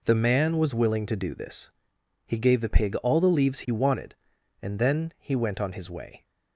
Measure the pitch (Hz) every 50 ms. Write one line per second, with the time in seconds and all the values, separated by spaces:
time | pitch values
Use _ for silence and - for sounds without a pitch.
0 | _ - 113 113 113 120 123 135 151 160 165 160 160 143 120 113 120 110 113 110
1 | 107 101 113 98 95 82 67 - - - - - - - _ _ _ _ _ _
2 | _ _ _ _ _ _ 120 113 113 127 127 117 113 107 - - 110 101 98 -
3 | - 123 131 165 175 185 175 147 139 135 135 - - - 117 107 131 139 135 92
4 | - 107 - _ _ _ _ _ _ _ _ _ - 101 101 98 120 131 147 156
5 | 165 160 _ _ _ - 135 123 117 107 98 107 104 92 90 - 87 87 87 80
6 | 58 55 - - _ _ _ _ _ _ _